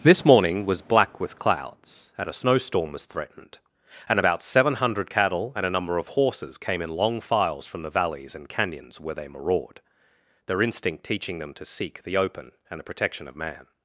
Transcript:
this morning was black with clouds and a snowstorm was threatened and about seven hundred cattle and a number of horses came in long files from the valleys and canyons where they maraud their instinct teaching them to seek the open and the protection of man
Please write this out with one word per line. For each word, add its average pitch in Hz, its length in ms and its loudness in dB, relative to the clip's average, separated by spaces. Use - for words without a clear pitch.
this 156 220 8
morning 101 400 8
was 95 160 0
black 110 380 4
with - 180 -6
clouds - 800 -4
and 87 100 -6
a 82 60 -8
snowstorm 107 580 0
was 71 140 -10
threatened - 540 -12
and 107 80 4
about 90 240 2
seven 131 340 4
hundred 107 360 -2
cattle 101 460 0
and 95 100 -2
a 90 40 0
number 90 280 0
of - 180 -6
horses 127 400 0
came 92 240 -4
in 82 100 -6
long 107 300 -2
files 87 480 -2
from 87 140 -10
the 78 80 -8
valleys 76 440 -2
and 73 140 -16
canyons 76 500 -6
where 78 180 -8
they 76 120 -10
maraud 71 540 -4
their 95 160 -2
instinct 104 420 -2
teaching 92 380 -6
them 73 120 -10
to - 120 -16
seek - 400 -8
the 92 120 -4
open 95 360 -2
and 82 100 -10
the 78 60 -14
protection 87 420 -6
of 65 120 -16
man 76 300 -10